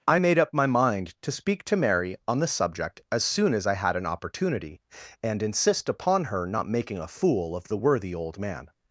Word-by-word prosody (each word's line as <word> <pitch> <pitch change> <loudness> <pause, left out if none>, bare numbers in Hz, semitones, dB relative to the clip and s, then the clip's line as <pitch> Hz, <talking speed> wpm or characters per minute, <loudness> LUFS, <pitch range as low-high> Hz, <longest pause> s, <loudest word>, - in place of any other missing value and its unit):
I 160 - +7
made 175 -1 +5
up 155 -2 +4
my 140 -1 +4
mind 120 -9 +2
to 145 - -3
speak 195 +7 -2
to 210 - +1
Mary 90 - +1
on 120 +5 0
the 165 - +1
subject 85 - -2
as 115 -1 +1
soon 205 - +3
as 105 -4 -1
I 100 - +3
had 90 -2 0
an 90 0 -3
opportunity, 95 - -4 0.4
and 110 -2 -2
insist 110 - +2
upon 185 -2 +1
her 95 -7 -3
not 95 +2 -3
making 115 -4 -2
a 80 -2 -8
fool 85 - 0
of 90 - -9
the 105 - -3
worthy 115 -7 +1
old 80 0 -7
man. 100 -3 -7
110 Hz, 215 wpm, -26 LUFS, -, 0.4 s, I